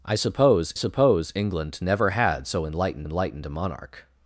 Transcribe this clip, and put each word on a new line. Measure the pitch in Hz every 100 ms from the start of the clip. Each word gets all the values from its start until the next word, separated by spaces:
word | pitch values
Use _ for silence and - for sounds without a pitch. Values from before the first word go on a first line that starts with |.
I | -
suppose | 110 113 - 139 98 80
suppose | - 107 - 139 92 80
England | 98 101 85 78 -
never | 87 101 101
had | 101 110 69 69
so | 90 78
enlightened | 80 92 69
enlightened | 78 82 92 73
a | 71
monarch. | 76 92 69 - - _ _